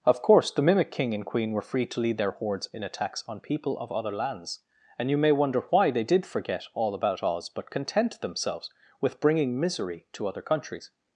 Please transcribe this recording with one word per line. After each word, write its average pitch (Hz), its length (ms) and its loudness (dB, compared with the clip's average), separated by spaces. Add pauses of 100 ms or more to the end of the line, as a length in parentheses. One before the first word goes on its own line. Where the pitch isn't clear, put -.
Of - 200 4
course 208 260 8
the - 140 0
Mimic 185 260 4
King 123 240 -2
and 104 120 -4
Queen 113 260 0
were 107 100 0
free 127 240 -2
to 120 140 -6
lead 117 180 0
their 101 140 0
hordes 101 420 -6
in 113 80 -10
attacks - 460 -6
on 104 120 -10
people 147 380 -4
of - 140 -8
other 107 200 -4
lands, 101 500 -6 (360)
and 127 140 -2
you 143 60 2
may 151 140 4
wonder 139 380 2
why 175 220 4
they 120 120 0
did 180 220 2
forget 95 480 -4
all 110 220 -2
about 95 260 -2
Oz 87 280 -2
but - 200 -10
content 220 500 -2
themselves 87 500 -6 (300)
with - 200 -2
bringing 147 400 2
misery 104 540 -4
to 107 140 -4
other 95 140 -6
countries. - 480 -4 (260)